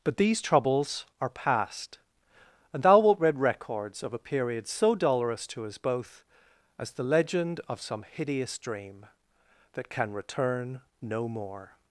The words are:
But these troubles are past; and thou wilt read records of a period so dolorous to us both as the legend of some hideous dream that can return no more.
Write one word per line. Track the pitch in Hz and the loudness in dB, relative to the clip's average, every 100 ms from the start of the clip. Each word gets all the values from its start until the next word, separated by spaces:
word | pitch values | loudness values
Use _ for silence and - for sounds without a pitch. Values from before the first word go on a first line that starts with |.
But | - 127 | -2 2
these | 208 226 | 2 2
troubles | - 151 127 135 143 - - _ | 4 4 6 0 0 -6 -12 _
are | 131 | -6
past; | - - 117 98 - - - _ _ _ _ - _ _ | -2 0 2 0 -6 -16 -18 _ _ _ _ -20 _ _
and | - | 2
thou | 185 202 | 8 8
wilt | 214 202 | 8 6
read | 160 143 | 2 4
records | 131 113 - 110 104 - | 0 0 -6 -6 -6 -8
of | 123 | -8
a | 117 | -8
period | - 143 120 117 107 | -4 -4 -2 -4 -8
so | - 220 | 2 2
dolorous | 220 160 127 120 113 - | 4 2 2 0 -4 -8
to | - | -10
us | 110 - | -10 -4
both | 135 123 - - _ _ _ _ _ - | -2 -2 -6 -18 _ _ _ _ _ -14
as | - | -12
the | - | -6
legend | 127 156 160 180 170 170 - | 2 2 2 -2 -2 -6 -8
of | 120 | -10
some | - 107 104 | -8 -10 -10
hideous | - 143 135 127 - | -8 -4 -2 -4 -8
dream | - 104 98 98 104 _ _ _ _ _ _ | -8 -8 -10 -18 -20 _ _ _ _ _ _
that | - 123 | -12 -8
can | 135 110 | -2 -2
return | 104 - - 127 123 123 131 _ _ | -2 -6 -2 -2 -2 -6 -12 _ _
no | 117 110 117 | -6 -4 -4
more. | 113 101 98 95 _ _ | -6 -8 -12 -16 _ _